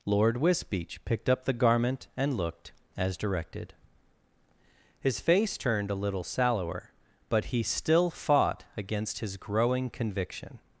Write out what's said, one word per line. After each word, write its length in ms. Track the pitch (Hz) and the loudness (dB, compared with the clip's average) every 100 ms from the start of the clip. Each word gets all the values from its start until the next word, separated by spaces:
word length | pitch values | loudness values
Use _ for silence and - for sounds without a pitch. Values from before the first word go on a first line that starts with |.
Lord 320 | - 101 110 120 | 2 2 4 2
Wisbeach 640 | 160 175 - 92 - - | 0 0 -2 -4 -4 -10
picked 240 | - 113 - | -4 -2 2
up 160 | 127 | 0
the 80 | - | 0
garment 540 | 117 120 117 123 131 - - | 2 4 4 2 -2 -8 -4
and 180 | 139 | -2
looked 360 | 117 85 - - - _ - | 0 -2 -4 -20 -20 _ -4
as 200 | 95 92 | -4 -2
directed. 560 | 104 92 80 - 95 - _ _ _ _ _ _ _ _ _ _ _ _ | -2 -2 -4 -10 -12 -16 _ _ _ _ _ _ _ _ _ _ _ _
His 200 | 139 - | -2 0
face 380 | - 185 220 - | 2 4 2 -2
turned 340 | 131 107 101 | 0 0 0
a 40 | |
little 280 | 98 101 95 | -2 0 -2
sallower, 640 | 87 - 123 110 85 87 - _ _ _ _ | -4 0 2 2 -2 -6 -10 _ _ _ _
but 160 | 110 | 0
he 180 | - 120 | 2 -2
still 460 | 113 - - 165 180 | -2 -4 2 4 2
fought 540 | - - 143 92 - - | -2 2 4 4 -2 -10
against 440 | - 101 107 107 - | -10 -4 -4 -4 -4
his 180 | 107 95 | -6 -8
growing 520 | - 104 120 127 127 | -2 0 2 0 -4
conviction. 680 | - 113 95 90 - - - _ _ | -2 -2 -2 -4 -6 -14 -16 _ _